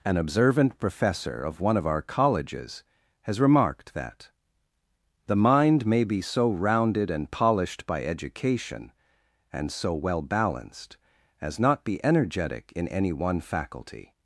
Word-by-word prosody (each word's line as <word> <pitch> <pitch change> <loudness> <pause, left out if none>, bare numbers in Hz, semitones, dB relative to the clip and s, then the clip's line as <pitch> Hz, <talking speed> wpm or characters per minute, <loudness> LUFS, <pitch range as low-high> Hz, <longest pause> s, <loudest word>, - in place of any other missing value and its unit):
An 95 -3 0
observant 125 - +3
professor - - -3
of 80 +1 -7
one 105 +4 +2
of 95 - -2
our 80 -1 -1
colleges - - -1 0.4
has 110 +1 -5
remarked 140 0 +4
that - - -11 1.0
"the 105 - 0
mind 140 +6 +5
may 115 +2 +3
be 105 -3 -2
so 120 +5 +1
rounded 105 +1 +1
and 75 -2 -5
polished 110 -6 0
by - - -4
education, 120 - -5 0.6
and 75 +1 -6
so 85 - -3
well 85 +1 -3
balanced, 70 - -4 0.4
as 75 +4 -8
not 135 +5 +3
be 100 -4 -5
energetic 155 -2 0
in 85 0 -4
any 95 -1 -2
one 90 +1 -2
faculty. - - -9
105 Hz, 140 wpm, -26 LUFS, 85-120 Hz, 1.0 s, mind